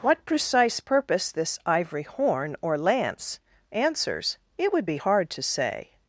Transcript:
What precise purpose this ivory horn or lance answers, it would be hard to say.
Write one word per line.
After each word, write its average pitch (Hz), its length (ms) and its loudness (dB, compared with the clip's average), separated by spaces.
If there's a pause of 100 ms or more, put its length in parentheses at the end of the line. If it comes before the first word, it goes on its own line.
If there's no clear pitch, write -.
What 294 240 2
precise 247 540 2
purpose - 520 0
this - 320 -4
ivory 165 380 0
horn 151 580 -2
or 165 160 0
lance 165 640 -2 (320)
answers, 233 680 -2 (180)
it 403 160 0
would 311 160 0
be 156 120 -2
hard 190 340 0
to - 140 -8
say. - 520 -4 (140)